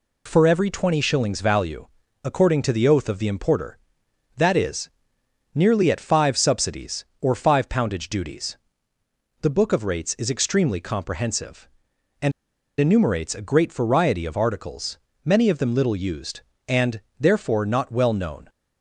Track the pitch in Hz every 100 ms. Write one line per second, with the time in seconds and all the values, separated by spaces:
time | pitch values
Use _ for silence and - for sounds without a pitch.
0 | _ _ - 165 160 170 202 - 185 156
1 | 135 147 110 92 104 104 85 73 - _
2 | _ _ - - 185 151 131 113 127 151
3 | - 95 107 98 - 123 67 - _ _
4 | _ _ _ - 170 190 90 - - _
5 | _ _ _ _ _ 139 196 226 165 95
6 | - 156 147 123 - 127 - 71 64 -
7 | - _ 131 120 160 143 123 127 113 98
8 | - 101 78 - - - _ _ _ _
9 | _ _ _ _ 156 139 214 151 104 87
10 | 78 - 113 123 - 202 160 92 - 104
11 | 92 85 117 - - - - _ _ _
12 | _ _ 147 - _ _ _ - 147 226
13 | 160 85 80 - 101 143 170 - 113 139
14 | 170 92 82 76 113 104 - 64 - -
15 | _ _ 147 208 233 156 127 120 127 101
16 | 95 76 - - _ _ - 127 123 110
17 | _ _ 147 208 - 107 104 123 131 113
18 | 123 104 87 69 - _ _ _